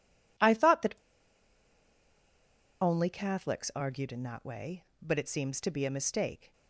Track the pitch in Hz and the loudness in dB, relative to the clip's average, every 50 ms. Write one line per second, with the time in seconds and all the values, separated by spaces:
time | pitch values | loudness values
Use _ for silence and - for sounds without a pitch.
0 | _ _ _ _ _ _ _ _ 214 220 226 220 311 320 339 330 - - - _ | _ _ _ _ _ _ _ _ 6 6 6 8 8 6 6 6 2 -4 -4 _
1 | _ _ _ _ _ _ _ _ _ _ _ _ _ _ _ _ _ _ _ _ | _ _ _ _ _ _ _ _ _ _ _ _ _ _ _ _ _ _ _ _
2 | _ _ _ _ _ _ _ _ _ _ _ _ _ _ _ _ 185 175 170 165 | _ _ _ _ _ _ _ _ _ _ _ _ _ _ _ _ 2 2 2 2
3 | 170 175 - - 208 196 190 185 - 147 - - - - - 143 143 135 131 139 | 0 -2 -2 -4 -4 -4 -4 -2 -2 -4 -4 -4 -4 -8 -6 -4 -4 -4 -4 -4
4 | 139 131 127 120 127 123 117 - _ 135 117 107 104 160 180 175 _ _ _ _ | -6 -6 -6 -8 -8 -8 -8 -10 _ -10 -10 -8 -8 -10 -10 -12 _ _ _ _
5 | - 156 160 147 143 - - 156 135 135 131 - - 180 147 143 139 135 135 139 | -4 -2 -2 -2 -2 -4 -6 -4 -4 -4 -6 -4 -4 -4 -2 -2 -2 -2 -2 -2
6 | - - - 135 120 127 - - - - _ _ _ | -4 -4 -2 -2 -4 -4 -6 -10 -18 -20 _ _ _